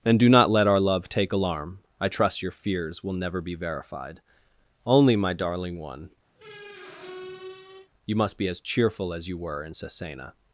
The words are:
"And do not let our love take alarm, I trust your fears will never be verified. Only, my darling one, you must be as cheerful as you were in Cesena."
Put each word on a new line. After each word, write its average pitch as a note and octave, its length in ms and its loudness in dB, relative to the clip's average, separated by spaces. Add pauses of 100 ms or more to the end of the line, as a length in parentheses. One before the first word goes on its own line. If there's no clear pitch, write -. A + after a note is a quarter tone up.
"And A2+ 160 6
do B2 100 8
not B2 200 8
let G#2 180 4
our G2 120 6
love F#2+ 280 0
take G2+ 240 -2
alarm, F2+ 480 -4 (200)
I G2 80 -2
trust - 340 0
your F#2 100 -6
fears F2 520 -6
will F#2+ 100 -6
never F2+ 280 -4
be F2 140 -8
verified. D#2 680 -10 (640)
Only, C3 300 8
my F#2+ 180 0
darling F2 440 -4
one, D#2 320 -12 (2000)
you G#2+ 100 -4
must G#2+ 220 0
be F#2+ 120 -4
as F2+ 120 -8
cheerful G2+ 540 -2
as E2+ 140 -10
you F2 100 -8
were D2+ 260 -8
in D#2 80 -14
Cesena." D2+ 640 -12 (220)